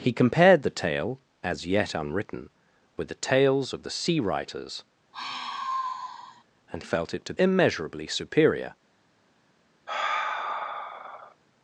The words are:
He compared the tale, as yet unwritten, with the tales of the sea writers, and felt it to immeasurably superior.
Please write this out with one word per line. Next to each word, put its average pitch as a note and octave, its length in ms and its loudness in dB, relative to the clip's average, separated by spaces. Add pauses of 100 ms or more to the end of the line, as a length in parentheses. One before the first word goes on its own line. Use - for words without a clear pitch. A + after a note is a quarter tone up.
He B2 120 2
compared D#3 500 8
the - 80 0
tale, F2 480 -2 (240)
as E2 240 -4
yet G2 260 2
unwritten, D2+ 560 -4 (480)
with D#2+ 120 -6
the - 120 -10
tales C3+ 500 4
of C#2+ 120 -10
the - 80 -10
sea - 280 0
writers, C#2+ 600 -4 (1900)
and E2+ 80 -8
felt E2+ 320 -2
it F2+ 100 -8
to - 140 -10
immeasurably B2 720 2
superior. E2+ 680 2 (3000)